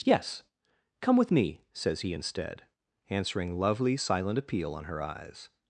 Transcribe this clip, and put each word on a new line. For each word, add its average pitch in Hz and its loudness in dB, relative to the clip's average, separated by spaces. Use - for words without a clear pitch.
"Yes, - 2
come 254 4
with 247 4
me," 92 2
says - -2
he 87 -2
instead, - -6
answering 92 -2
lovely 110 2
silent 101 0
appeal 85 -4
on 76 -10
her 78 -6
eyes. - -10